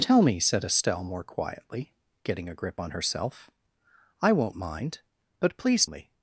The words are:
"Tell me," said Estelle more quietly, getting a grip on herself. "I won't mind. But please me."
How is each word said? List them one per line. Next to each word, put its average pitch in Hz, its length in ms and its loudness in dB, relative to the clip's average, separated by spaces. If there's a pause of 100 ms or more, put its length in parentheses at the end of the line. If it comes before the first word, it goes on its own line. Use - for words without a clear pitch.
"Tell 254 220 6
me," 107 160 4
said 92 240 2
Estelle 92 400 0
more 90 200 -8
quietly, - 680 -8 (300)
getting 87 260 -6
a 82 60 -10
grip - 260 -8
on 85 120 -6
herself. 87 600 -6 (720)
"I 202 120 4
won't 123 220 2
mind. 92 460 -8 (380)
But 180 180 0
please 254 300 2
me." - 240 -16 (120)